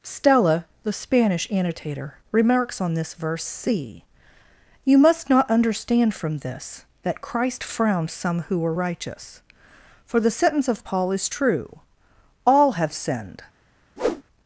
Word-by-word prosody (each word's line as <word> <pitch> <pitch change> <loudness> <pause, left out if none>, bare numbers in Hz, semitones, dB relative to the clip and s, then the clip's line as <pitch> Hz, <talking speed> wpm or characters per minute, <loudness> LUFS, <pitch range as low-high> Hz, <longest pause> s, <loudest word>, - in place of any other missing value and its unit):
Stella, 195 - +3 0.2
the 215 -2 -3
Spanish 210 -6 +1
annotator, 160 -7 -4 0.2
remarks 240 +1 +2
on 175 -3 -1
this 160 -1 -4
verse 165 -1 -5
c" - - -5 0.8
You 275 0 +6
must 325 +1 +5
not 265 -2 +5
understand 230 0 +2
from 155 -5 -5
this, 130 -1 -10 0.2
that - - -4
Christ 245 +2 -3
frowned 195 -8 -1
some 170 -1 -3
who 180 +2 -3
were 165 0 -1
righteous. 175 +1 -6 0.6
For 235 - +1
the 230 0 +2
sentence 295 +1 +1
of 230 - -2
Paul 185 -1 -2
is 195 -1 -1
true; 270 -3 -2 0.7
'all 275 +2 +6
have 160 -5 -2
sinned.' 120 - -6
200 Hz, 135 wpm, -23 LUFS, 165-245 Hz, 0.8 s, You